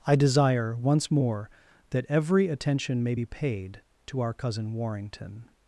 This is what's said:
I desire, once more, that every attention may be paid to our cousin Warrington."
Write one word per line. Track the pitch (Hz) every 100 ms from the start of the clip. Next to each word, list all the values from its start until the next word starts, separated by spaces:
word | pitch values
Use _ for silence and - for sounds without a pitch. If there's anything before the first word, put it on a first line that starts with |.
I | -
desire, | 143 143 135 139 123 113
once | 117 127 147 -
more, | 147 123 107 107 _ _ _ _
that | 131 127
every | 151 156 190 190
attention | 143 147 139 - 123
may | 120
be | 120
paid | 117 - 147 104 95 104 _ _ -
to | 135
our | 117
cousin | 113 127 107 110
Warrington." | 113 117 104 101 - 101 107 113 _